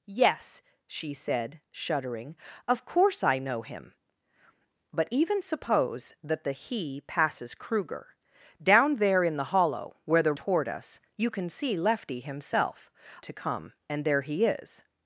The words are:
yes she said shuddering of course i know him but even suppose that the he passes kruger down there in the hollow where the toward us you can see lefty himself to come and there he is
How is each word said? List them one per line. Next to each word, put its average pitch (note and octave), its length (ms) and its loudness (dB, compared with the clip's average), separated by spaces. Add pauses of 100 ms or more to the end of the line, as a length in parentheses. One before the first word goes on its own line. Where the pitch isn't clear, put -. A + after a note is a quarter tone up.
yes G3 560 2 (260)
she - 260 -6
said C3+ 480 -4 (100)
shuddering C3 640 -4 (320)
of B3 180 0
course F#4+ 380 2
i C3+ 160 4
know C3 220 -4
him F#2+ 320 -12 (960)
but D#3+ 200 0
even E4 300 2
suppose C#3+ 840 0
that D#3 200 -2
the C#3+ 80 0
he C#3+ 500 -6
passes - 540 -2
kruger - 600 -6 (460)
down A#3 340 6
there F#3+ 280 4
in D#3+ 140 2
the C#3 80 0
hollow E3 500 0 (100)
where E3 180 4
the D3+ 120 4
toward D3+ 340 0
us - 320 -6 (160)
you A3+ 140 0
can F3+ 180 -4
see A#3+ 280 -4
lefty E3 440 -2
himself D3 680 -4 (320)
to - 120 -10
come G#2 400 -6 (140)
and D3 160 -4
there C#3+ 160 4
he D3+ 240 0
is - 380 -2 (240)